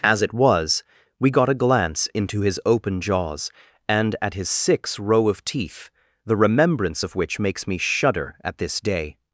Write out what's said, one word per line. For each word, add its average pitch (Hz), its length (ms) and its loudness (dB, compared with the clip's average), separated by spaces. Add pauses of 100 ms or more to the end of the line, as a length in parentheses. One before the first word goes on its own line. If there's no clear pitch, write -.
As 107 180 4
it 101 120 -2
was, 104 500 2 (360)
we 131 100 2
got 131 200 4
a 135 40 2
glance 120 600 0
into 104 280 -2
his 98 240 0
open 101 360 0
jaws, 90 500 -4 (360)
and 107 340 0
at 101 120 -4
his 90 160 -6
six - 480 0
row 110 320 2
of 98 160 -4
teeth, - 440 -8 (360)
the 110 100 0
remembrance 107 680 2
of 92 140 -6
which 90 240 -2
makes 98 280 -2
me 92 100 -2
shudder 92 640 -2
at 92 140 -6
this - 220 -6
day. 82 380 -4 (160)